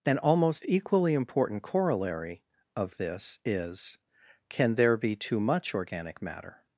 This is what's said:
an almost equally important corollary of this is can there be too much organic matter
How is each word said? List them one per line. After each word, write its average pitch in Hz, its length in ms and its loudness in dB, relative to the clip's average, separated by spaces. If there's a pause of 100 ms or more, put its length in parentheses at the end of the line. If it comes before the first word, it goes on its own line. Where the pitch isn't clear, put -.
an 139 120 2
almost 165 500 2
equally 185 460 2
important 127 480 0
corollary 92 800 -2 (320)
of 95 220 -4
this 90 460 -4
is 92 540 -4 (500)
can 117 280 2
there 117 200 6
be 110 200 -2
too 107 240 -2
much 131 360 -2
organic 87 460 -6
matter - 420 -12 (140)